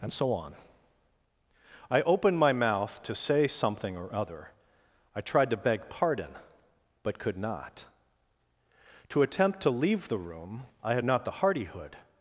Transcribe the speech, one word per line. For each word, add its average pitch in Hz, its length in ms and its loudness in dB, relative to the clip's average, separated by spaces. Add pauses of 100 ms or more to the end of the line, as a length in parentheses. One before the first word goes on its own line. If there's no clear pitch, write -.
and 110 100 -8
so 131 220 0
on. 82 220 -8 (1300)
I 131 140 4
opened 190 360 4
my 147 140 6
mouth 110 500 0
to - 100 -6
say 147 340 2
something 104 480 -2
or 87 200 -8
other; 87 360 -6 (640)
I 104 80 -6
tried 135 300 2
to 113 60 2
beg 110 320 0
pardon, 110 420 -2 (720)
but 104 160 -2
could 98 180 -2
not. 95 480 -8 (1200)
To 147 120 2
attempt 185 400 2
to 151 80 2
leave 170 380 0
the 113 100 -2
room, 90 480 -10 (160)
I 113 120 -2
had 123 120 0
not 123 220 2
the 101 120 -6
hardihood. 101 600 -2 (240)